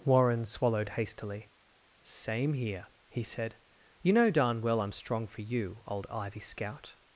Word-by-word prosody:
Warren 125 -4 +6
swallowed 110 -1 +1
hastily. 105 -1 -5 0.5
"Same 125 +7 0
here!" 110 -9 -4 0.2
he 120 - -4
said. 115 0 -4 0.4
"You 185 - +5
know 230 0 +8
darn 120 - +3
well 115 -1 +2
I'm 100 0 -2
strong 115 +1 -2
for 110 +1 -11
you, 110 -1 -4
Old 100 -1 -5
Ivy 105 -2 -6
Scout." 110 - -4
115 Hz, 150 wpm, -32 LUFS, 105-125 Hz, 0.5 s, know